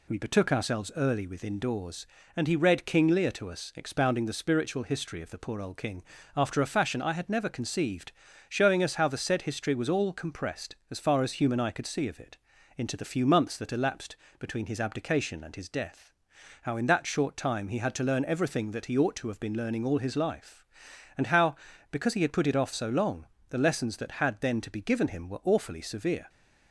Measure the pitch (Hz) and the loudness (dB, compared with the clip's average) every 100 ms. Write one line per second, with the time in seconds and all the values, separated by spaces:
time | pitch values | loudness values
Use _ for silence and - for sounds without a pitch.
0 | _ 110 113 208 190 127 - 113 101 - | _ -4 2 2 4 0 0 -4 -4 -2
1 | 135 113 92 90 110 101 123 110 87 - | 0 0 -4 -8 -6 -2 -2 -2 -6 -12
2 | - - - - 156 165 175 175 - 170 | -16 -20 -10 -2 0 4 6 4 4 4
3 | 160 180 160 - 101 - - - - - | 6 6 2 -2 -10 -8 -12 -12 -6 2
4 | 131 120 113 - - 160 151 135 117 139 | 2 2 0 -2 2 2 2 -6 -4 -4
5 | - 90 80 92 - 110 95 92 113 90 | -4 -10 -10 -10 -8 -6 -8 -8 -8 -8
6 | - - - - 139 143 135 214 175 127 | -14 -20 -6 0 2 2 2 2 0 0
7 | 139 165 175 220 208 - 117 - 135 90 | -2 -4 -2 -2 -2 -6 -4 -2 -2 -4
8 | - _ - - _ - 202 185 180 - | -12 _ -20 -20 _ 4 6 6 2 2
9 | 156 131 - 180 - - - 127 120 190 | 0 2 0 0 0 -4 -2 0 2 2
10 | 202 175 170 147 120 - - - _ - | 0 -2 -8 -4 -6 -6 -14 -18 _ -2
11 | - 139 131 - 139 123 117 - - - | 2 4 2 2 2 4 0 -2 -6 -4
12 | 123 - - - _ _ - - 117 - | -4 -6 -18 -20 _ _ -16 -6 -6 -4
13 | - 131 127 170 131 - 107 120 131 - | -4 2 6 6 4 -4 -4 0 -2 -2
14 | - - - _ 120 117 104 107 110 - | -14 -18 -20 _ -6 -4 -4 -2 -2 -4
15 | - 156 - 82 80 90 90 139 92 - | 0 0 0 -8 -10 -12 -8 -6 -6 -12
16 | - _ _ - - - - 117 123 175 | -20 _ _ -20 -20 -10 -6 0 4 2
17 | - - 139 - 139 113 98 113 127 - | 2 0 0 0 -2 0 -2 -2 -2 0
18 | 131 131 139 165 165 131 107 110 - 123 | 0 2 0 0 0 0 -2 -6 0 2
19 | 170 - 113 101 110 107 113 113 123 143 | 2 0 -8 -4 -4 -2 -2 -2 0 0
20 | 127 135 160 98 - - _ - - - | 0 -2 -2 -4 -16 -20 _ -20 -20 -20
21 | - - 131 170 165 143 - - _ 143 | -14 -4 4 6 4 0 -20 -20 _ -2
22 | 240 214 151 - 147 135 127 - 113 135 | 0 2 2 2 2 2 0 -2 -2 0
23 | 202 87 - _ _ 123 156 - 120 - | 0 -2 -10 _ _ 2 2 2 -4 -4
24 | - - 143 104 131 113 107 107 101 247 | -10 -2 -2 0 -2 -2 -4 -8 -2 0
25 | 175 85 87 98 175 208 - 82 - 107 | 0 -2 -8 -4 2 2 2 -10 -8 -4
26 | 165 165 - _ _ _ _ | -2 -2 -6 _ _ _ _